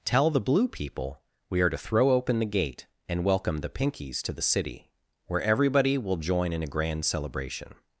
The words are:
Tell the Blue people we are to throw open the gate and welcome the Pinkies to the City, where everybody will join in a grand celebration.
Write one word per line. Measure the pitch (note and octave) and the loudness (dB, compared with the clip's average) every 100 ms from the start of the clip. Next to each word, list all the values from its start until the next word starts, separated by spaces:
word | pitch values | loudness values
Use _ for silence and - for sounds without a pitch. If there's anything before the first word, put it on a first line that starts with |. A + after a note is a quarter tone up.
Tell | - B2+ D3+ | 0 2 4
the | D3 | 2
Blue | G#2 D#3+ B3 | 2 2 2
people | - C#2+ - C2+ C#2 _ _ _ | -2 -6 -4 -6 -8 _ _ _
we | F2+ | 2
are | F2+ | 2
to | C#2+ | 2
throw | - A2 C3+ | 0 4 4
open | B2+ B2+ A#2 | 4 2 -2
the | |
gate | A2 G2 D2+ - - _ - | 0 0 -2 -6 -20 _ -4
and | F2 | 0
welcome | F2+ F#2+ - D#2 | 2 2 0 -2
the | D#2 | -4
Pinkies | - C#3 - C#2+ - | -2 -2 -2 -8 -6
to | - | -8
the | C#2+ | -4
City, | - G2+ D2+ A#1+ _ _ _ _ - | -2 -2 -2 -10 _ _ _ _ -4
where | F2 | -2
everybody | F2+ A2 C#3 C#3 C3+ C3+ | 2 2 4 4 2 0
will | G2+ F2 | 0 -2
join | D#2 F2+ F2 | 2 2 2
in | E2 | -2
a | D#2 | -2
grand | D#2 D#2+ D#2+ | -2 -2 -2
celebration. | D#2 D#2 C#2+ C#2 C2+ - - C#2+ _ _ | -2 -2 -4 -6 -6 -10 -12 -18 _ _